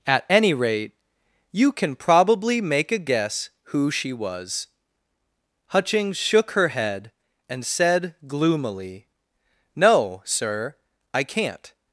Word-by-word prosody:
At 135 -1 +2
any 205 -1 +6
rate, 110 -5 -2 0.6
you 265 +8 +3
can 190 - -3
probably 220 - +4
make 155 -3 0
a 225 - +1
guess 105 - -2 0.2
who 145 0 -1
she 135 -3 -3
was." 90 -6 -6 1.0
Hutchings 195 0 0
shook 220 0 +3
her 195 -5 +3
head 110 -4 -5 0.4
and 125 -1 -8
said 175 +3 +1
gloomily: 125 - -3 0.7
"No, 95 +1 +4
sir, 105 +1 -3 0.4
I - - +1
can't. - - -5
150 Hz, 115 wpm, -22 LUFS, -, 1.0 s, any